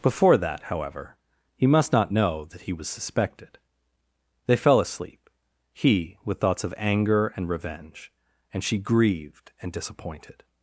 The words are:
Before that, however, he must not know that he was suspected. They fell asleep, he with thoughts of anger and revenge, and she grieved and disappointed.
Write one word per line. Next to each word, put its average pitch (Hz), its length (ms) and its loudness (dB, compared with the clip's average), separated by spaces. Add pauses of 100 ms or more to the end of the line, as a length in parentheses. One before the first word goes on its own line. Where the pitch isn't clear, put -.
Before 156 340 6
that, 82 280 -4
however, 73 520 -8 (400)
he 131 120 2
must 147 260 4
not 107 200 2
know 87 340 0
that - 180 -20
he 92 100 -8
was 80 160 -10
suspected. - 720 -6 (880)
They 123 100 4
fell 135 220 6
asleep, - 500 -6 (440)
he 90 520 0
with 104 140 -6
thoughts 95 240 0
of 87 140 -6
anger 104 580 0
and 90 140 -6
revenge, 80 640 -10 (400)
and 98 100 -6
she 107 160 -2
grieved 98 720 0 (100)
and 90 120 -8
disappointed. - 720 -14 (180)